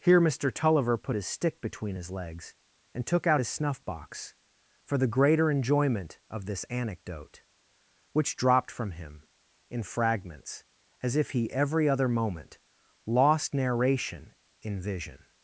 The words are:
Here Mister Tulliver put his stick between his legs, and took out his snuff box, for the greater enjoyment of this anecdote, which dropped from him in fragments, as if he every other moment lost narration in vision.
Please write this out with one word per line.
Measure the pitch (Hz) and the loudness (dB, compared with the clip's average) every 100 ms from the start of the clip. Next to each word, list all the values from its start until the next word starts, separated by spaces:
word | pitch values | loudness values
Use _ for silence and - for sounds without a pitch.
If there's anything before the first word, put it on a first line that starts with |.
Here | - 180 | 8 8
Mister | 165 - 143 | 6 2 -2
Tulliver | - 160 156 120 117 | 2 4 4 4 0
put | - | 0
his | 110 98 | -2 -4
stick | - 170 - | -2 -2 -2
between | 110 - 107 | -8 -4 -6
his | 92 87 | -4 -6
legs, | 92 85 85 - _ _ _ _ | -6 -6 -10 -14 _ _ _ _
and | - | -8
took | - 175 170 | -2 0 2
out | 151 | 2
his | 120 | 0
snuff | - 147 135 | -2 -4 -4
box, | - 82 73 - - _ _ _ _ _ | -8 -10 -10 -16 -16 _ _ _ _ _
for | - 139 | -4 0
the | 127 | 2
greater | 120 143 156 160 | 4 4 4 4
enjoyment | 143 123 143 143 110 85 - _ | 2 2 2 2 0 -4 -14 _
of | 110 98 | -8 -6
this | 98 | -8
anecdote, | - 123 117 90 - 78 76 - _ _ _ _ _ _ _ | -6 -6 -6 -8 -10 -10 -12 -20 _ _ _ _ _ _ _
which | 151 147 | -2 -2
dropped | - 127 127 - | 0 4 4 2
from | - 107 | -8 -6
him | 80 78 73 _ _ _ _ _ | -6 -12 -16 _ _ _ _ _
in | 120 | -8
fragments, | 107 - 117 113 92 76 - - _ _ _ _ | -6 -2 0 0 -6 -14 -14 -16 _ _ _ _
as | 127 | -2
if | 139 143 | 0 0
he | 127 113 | 0 0
every | 131 139 160 151 | 0 0 2 2
other | 131 127 | 2 2
moment | 117 110 85 76 - _ _ _ _ | 2 0 -4 -10 -20 _ _ _ _
lost | - 117 139 156 - | -2 4 4 2 0
narration | 139 131 120 127 135 - 78 73 _ _ _ | -2 0 2 2 2 -2 -10 -16 _ _ _
in | 110 98 | -6 -4
vision. | 95 92 78 64 _ _ | -4 -6 -8 -14 _ _